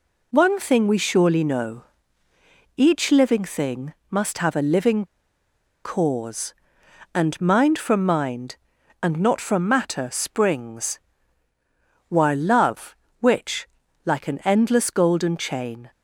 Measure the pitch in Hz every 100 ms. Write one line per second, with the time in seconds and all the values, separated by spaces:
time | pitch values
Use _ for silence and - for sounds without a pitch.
0 | _ _ _ 254 359 392 - 240 208 214
1 | - 190 175 165 156 131 113 113 _ _
2 | _ _ _ _ _ _ _ - 285 320
3 | - 277 262 226 185 - 139 123 139 -
4 | _ 196 208 - 170 147 143 175 233 214
5 | 196 _ _ _ _ _ _ _ - 202
6 | 160 123 113 110 - _ _ _ _ -
7 | - 180 160 - 175 208 285 311 - 208
8 | 190 160 139 123 123 - _ _ _ _
9 | 180 156 208 262 - 196 185 262 - -
10 | 123 - - - 208 139 117 113 - -
11 | _ _ _ _ _ _ _ _ _ _
12 | _ 170 151 143 170 240 156 113 - _
13 | _ _ 247 220 - - - _ _ _
14 | - 143 - 143 196 208 226 240 - -
15 | 170 175 170 170 - 131 123 117 120 _